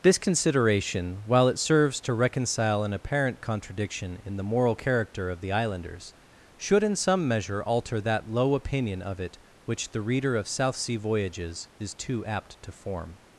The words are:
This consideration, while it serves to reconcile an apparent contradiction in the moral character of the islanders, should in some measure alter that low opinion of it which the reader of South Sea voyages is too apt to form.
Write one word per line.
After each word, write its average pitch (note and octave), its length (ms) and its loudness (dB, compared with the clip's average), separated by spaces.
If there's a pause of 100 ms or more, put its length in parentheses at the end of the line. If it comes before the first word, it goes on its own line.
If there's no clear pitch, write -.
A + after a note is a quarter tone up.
This F#3 140 8
consideration, G#2+ 1080 2
while B2+ 220 6
it B2+ 120 2
serves D3+ 420 4
to C3 120 -2
reconcile A2+ 720 2
an G#2 80 -2
apparent B2+ 480 -2
contradiction G2+ 840 -6
in G2+ 100 -6
the F#2+ 80 -4
moral A2+ 320 2
character A2 540 -2
of F2 140 -6
the F#2+ 100 -4
islanders, F#2 640 -4 (420)
should G3+ 260 2
in G#3 140 0
some F#3 320 2
measure G#2 340 0
alter A#2 380 -2
that A2 300 -2
low B2+ 240 2
opinion B2 480 -2
of F#2 180 -8
it F2+ 180 -8 (280)
which - 260 -6
the A2+ 80 -4
reader B2+ 360 0
of G#2 120 -2
South C3 280 -2
Sea - 200 -4
voyages G2 720 -2 (100)
is G#2 160 -8
too A#2+ 300 -6
apt - 380 -6
to - 100 -14
form. E2+ 460 -10 (200)